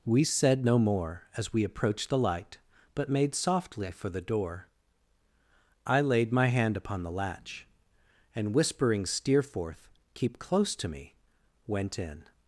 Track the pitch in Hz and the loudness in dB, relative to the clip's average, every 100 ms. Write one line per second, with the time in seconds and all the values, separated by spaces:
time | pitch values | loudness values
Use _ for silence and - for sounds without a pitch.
0 | - 117 156 - 139 135 120 120 107 101 | 4 4 4 4 4 4 4 4 4 2
1 | 82 87 - - 101 113 101 - 113 107 | -2 -8 -12 -10 -2 -2 -2 0 -2 -2
2 | - 135 110 87 98 - _ _ _ - | -2 0 0 -2 -8 -20 _ _ _ -6
3 | 135 139 143 - - 180 - - 95 - | -2 0 0 0 0 -2 -2 -8 -8 -6
4 | 101 90 87 110 90 87 - _ _ _ | -6 -6 -2 -2 -2 -6 -16 _ _ _
5 | _ _ _ _ _ _ _ _ - 131 | _ _ _ _ _ _ _ _ 0 2
6 | 147 117 113 123 127 123 113 101 - 98 | 4 2 2 2 2 2 2 -2 -6 -6
7 | 85 90 98 - - - - _ _ _ | -6 -4 -6 -8 -14 -18 -20 _ _ _
8 | _ _ _ 117 104 120 160 - 127 104 | _ _ _ -6 0 0 0 0 0 2
9 | 92 - - 135 135 101 82 - - _ | -2 -4 2 2 2 -8 -8 -10 -20 _
10 | _ - - - - 185 202 - 90 71 | _ -4 -4 -4 -2 0 0 -2 -6 -8
11 | - _ _ _ _ _ - 101 98 - | -14 _ _ _ _ _ -4 -2 -2 -4
12 | 85 76 - _ | -8 -10 -18 _